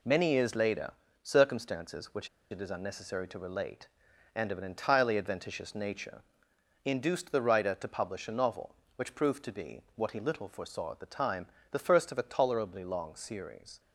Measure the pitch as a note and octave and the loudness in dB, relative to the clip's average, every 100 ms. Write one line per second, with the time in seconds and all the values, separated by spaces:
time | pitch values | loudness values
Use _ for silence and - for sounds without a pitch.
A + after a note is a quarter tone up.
0 | A#2 D3+ E3+ C3+ A#2+ A2 A2 F2+ C#2+ - | 4 4 6 4 4 4 2 2 -4 -12
1 | _ _ - C#3+ C#3 A#2 - E2+ E2+ D#2 | _ _ 4 6 6 4 -6 -8 -8 -10
2 | - G#2 - _ _ F2+ F#2+ F2+ G2 - | -8 -10 -10 _ _ -10 -6 -6 -6 -8
3 | G2 F#2+ F2+ G2+ F2+ F#2+ F#2 - - _ | -6 -6 -6 -8 -6 -4 -6 -8 -20 _
4 | _ _ _ A2 G#2+ F#2 F#2+ F#2 - C3+ | _ _ _ -4 -4 -4 -6 -4 4 6
5 | B2 G#2+ F#2+ F#2 - - F#2 G#2+ G2+ G2+ | 6 2 0 -4 -4 -10 -10 -6 -6 -6
6 | - - _ _ _ _ _ _ C3+ C3 | -10 -14 _ _ _ _ _ _ -2 0
7 | C#3+ F3+ - C#3 A#2+ A2 G2+ F#2+ G2+ - | 0 -2 0 2 6 4 4 -2 -4 -2
8 | F#2+ F#2+ - A2 B2+ - - _ _ - | -4 -4 -6 0 0 0 -14 _ _ -8
9 | B2 - D3 C3+ - G2+ E2+ - _ - | -8 0 0 2 -6 -8 -10 -12 _ -4
10 | G#2+ A2 A#2+ D#3+ G2 - - - D#2+ - | -2 -2 -4 -4 -8 -10 -8 -6 -8 -8
11 | - - C3 F#2 F2+ _ _ C#3+ - F3 | -14 -2 -2 -2 -8 _ _ -4 6 6
12 | - B2+ - - B2+ A#2 G2+ F#2+ F2+ F2+ | 6 -4 -2 2 4 4 -2 -6 -4 -4
13 | D#2+ C#2+ - G#2 D#2+ G1+ - - _ | -4 -12 -10 -8 -8 -14 -20 -20 _